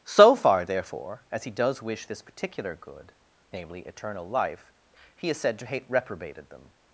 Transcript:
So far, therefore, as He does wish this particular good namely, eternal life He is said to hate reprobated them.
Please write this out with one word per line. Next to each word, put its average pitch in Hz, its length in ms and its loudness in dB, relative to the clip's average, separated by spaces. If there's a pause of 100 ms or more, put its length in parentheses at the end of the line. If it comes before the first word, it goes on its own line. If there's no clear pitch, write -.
So 226 320 10
far, 95 300 4
therefore, 90 640 -6
as 113 120 -6
He 127 80 -10
does 127 300 -2
wish 110 260 -8
this - 180 -12
particular 107 540 -10
good 71 380 -18 (400)
namely, 87 280 -12
eternal 92 480 -12
life 98 420 -4 (440)
He 175 140 -6
is 151 100 -4
said 113 200 -2
to 123 60 -12
hate 131 260 -8
reprobated 85 640 -6
them. 67 200 -20 (220)